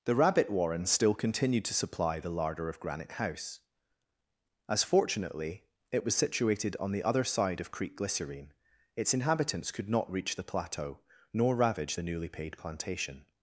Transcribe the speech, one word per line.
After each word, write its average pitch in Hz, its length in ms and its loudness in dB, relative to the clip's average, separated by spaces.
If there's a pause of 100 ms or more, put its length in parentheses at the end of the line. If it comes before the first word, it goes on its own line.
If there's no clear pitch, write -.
The 120 100 4
rabbit 165 340 6
warren 87 380 0
still 107 260 6
continued 113 520 2
to - 100 -4
supply 82 440 0
the 87 120 -6
larder 80 380 -2
of 80 100 -8
Granite 78 340 -6
House. - 460 -6 (1080)
As 107 160 0
fortunately 90 840 0 (260)
it 123 120 0
was 113 120 0
situated 107 640 0
on 98 120 -2
the 101 120 -2
other 127 200 2
side 92 360 0
of 87 100 -6
Creek - 280 -6
Glycerine, 73 560 -6 (420)
its - 180 0
inhabitants 139 580 0
could 101 160 -6
not 113 240 2
reach 92 240 -2
the 92 80 -8
plateau 78 560 -4 (340)
nor 120 220 4
ravage 110 420 2
the 87 80 -2
newly 85 260 -2
paid 80 280 -8
plantation. 80 680 -6 (180)